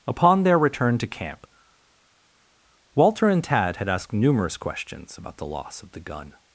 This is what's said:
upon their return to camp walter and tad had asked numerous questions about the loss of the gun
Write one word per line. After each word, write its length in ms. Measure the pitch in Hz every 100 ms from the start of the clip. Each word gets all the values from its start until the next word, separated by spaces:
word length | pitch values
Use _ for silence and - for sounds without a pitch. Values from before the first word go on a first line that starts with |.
| -
upon 360 | 123 175 190
their 140 | 185 170
return 400 | 147 - 120 120
to 80 | 110
camp 380 | - 82 - - _ _ _ _ _ _ _ _ _ _ _ _ _ _
walter 340 | - 180 220 214
and 140 | 185
tad 340 | - 123 92 87
had 120 | 98
asked 240 | 92 -
numerous 440 | 107 131 127 87 -
questions 600 | - - - - - -
about 200 | - -
the 100 | 73
loss 360 | 73 - -
of 100 | 95
the 80 | -
gun 340 | 85 76 73 - _